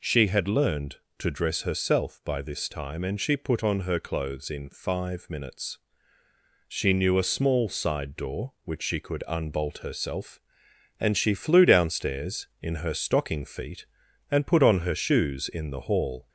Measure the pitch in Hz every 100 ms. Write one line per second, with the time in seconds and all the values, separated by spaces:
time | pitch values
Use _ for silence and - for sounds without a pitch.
0 | - 120 104 104 92 117 131 76 71 -
1 | _ _ 87 71 82 - 90 78 - 147
2 | 71 - - 71 71 71 - - 69 80
3 | 92 101 - 143 - 120 107 98 90 87
4 | - 78 69 69 - 73 71 - - 90
5 | 92 90 - 76 67 - - - _ _
6 | _ _ _ _ _ _ _ - 101 95
7 | 92 92 92 - 135 127 110 - 85 76
8 | 71 69 69 73 131 _ - 78 - 80
9 | - 78 - 82 80 76 76 - 71 67
10 | 73 82 - - _ _ _ _ _ _
11 | 107 104 110 101 - 175 165 95 82 -
12 | 73 67 80 - - _ 82 80 82 73
13 | - 135 - 76 69 - 67 87 - _
14 | _ _ _ 143 - 160 131 95 87 76
15 | - 139 76 67 - 82 78 67 - 98
16 | 71 62 -